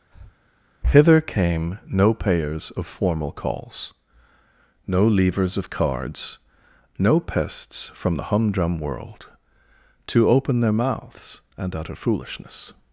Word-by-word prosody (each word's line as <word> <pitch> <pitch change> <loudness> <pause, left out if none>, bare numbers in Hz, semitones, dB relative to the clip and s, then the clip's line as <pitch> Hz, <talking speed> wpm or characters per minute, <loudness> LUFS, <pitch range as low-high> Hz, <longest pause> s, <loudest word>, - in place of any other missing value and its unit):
Hither 160 +2 +8
came 85 - -2
no 100 +3 +4
payers 80 -8 -2
of - - -6
formal 80 -5 -2
calls, - - -6 0.9
no 95 +4 +3
leavers 95 -1 +2
of 95 - -5
cards, 65 -6 -3 0.6
no - - +5
pests - - -3
from 85 -2 -1
the 70 - -7
humdrum 95 -6 +1
world 75 -3 -8 0.8
to 115 -1 +4
open 130 0 +3
their 110 -2 +2
mouths 120 +4 -4 0.2
and 90 -1 -5
utter 80 0 -7
foolishness. - - -5
95 Hz, 110 wpm, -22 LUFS, 80-110 Hz, 0.9 s, Hither